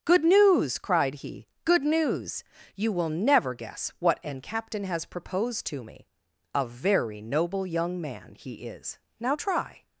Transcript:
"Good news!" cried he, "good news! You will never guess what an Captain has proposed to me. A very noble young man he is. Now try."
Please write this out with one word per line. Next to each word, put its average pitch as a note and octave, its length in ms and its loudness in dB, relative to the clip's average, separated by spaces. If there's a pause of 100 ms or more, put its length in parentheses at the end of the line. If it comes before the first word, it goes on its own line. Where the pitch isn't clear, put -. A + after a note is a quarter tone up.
"Good E4 200 4
news!" F4 560 6
cried D3 360 2
he, A2+ 320 -12 (160)
"good E4+ 200 2
news! C#4 600 0 (320)
You G#3+ 160 0
will F3 180 0
never E3 440 2
guess - 460 -10
what E3+ 240 4
an C3+ 180 -6
Captain A3 420 -6
has F#3 220 -4
proposed G#3 640 -4
to C3+ 160 -6
me. - 240 -16 (480)
A C#3 100 2
very A#2+ 560 0
noble E3+ 460 -2
young F3 340 -2
man G2+ 340 -8
he A2+ 320 -10
is. F#2+ 300 -10 (220)
Now B3+ 160 -2
try." - 480 -4 (160)